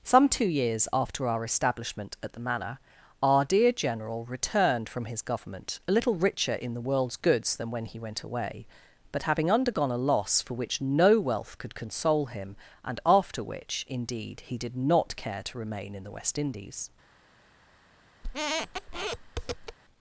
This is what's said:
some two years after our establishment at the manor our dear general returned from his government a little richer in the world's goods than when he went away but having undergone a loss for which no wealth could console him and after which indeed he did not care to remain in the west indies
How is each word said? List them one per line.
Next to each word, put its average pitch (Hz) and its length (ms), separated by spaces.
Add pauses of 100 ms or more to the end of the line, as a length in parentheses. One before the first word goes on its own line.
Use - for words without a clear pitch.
some 262 260
two - 180
years 123 440
after 131 360
our 113 160
establishment 113 800
at 110 100
the - 60
manor 120 400 (420)
our 139 240
dear 220 300
general 117 520
returned 127 640
from 120 180
his 113 140
government - 680
a - 20
little 226 240
richer 160 400
in 120 180
the 120 80
world's 131 360
goods 123 400
than 113 120
when 113 160
he 113 140
went 110 240
away 110 420 (460)
but 143 120
having 160 280
undergone 208 400
a 120 60
loss 127 440
for - 140
which 117 260
no 165 380
wealth 117 400
could - 160
console 151 520
him 104 280 (300)
and 123 200
after 180 380
which 107 460
indeed 113 520
he - 160
did 120 200
not 143 400
care 101 260
to - 160
remain 104 360
in 98 100
the 101 80
west - 260
indies 117 520 (3000)